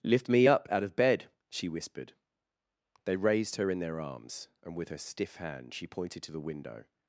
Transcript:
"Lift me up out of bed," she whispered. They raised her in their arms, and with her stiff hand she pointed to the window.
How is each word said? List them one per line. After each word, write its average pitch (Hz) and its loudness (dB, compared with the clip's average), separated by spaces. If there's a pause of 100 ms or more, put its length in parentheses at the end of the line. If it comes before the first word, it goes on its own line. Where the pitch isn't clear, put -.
"Lift 120 4
me 123 8
up 139 6
out 101 2
of 98 -6
bed," 123 2 (200)
she - -6
whispered. 80 -8 (880)
They 95 2
raised 107 2
her 98 2
in 92 0
their 80 -4
arms, 64 -10 (140)
and 85 -12
with 85 -6
her 78 -8
stiff - -6
hand 67 -10
she 85 -10
pointed 90 -8
to - -14
the 78 -6
window. 69 -10 (220)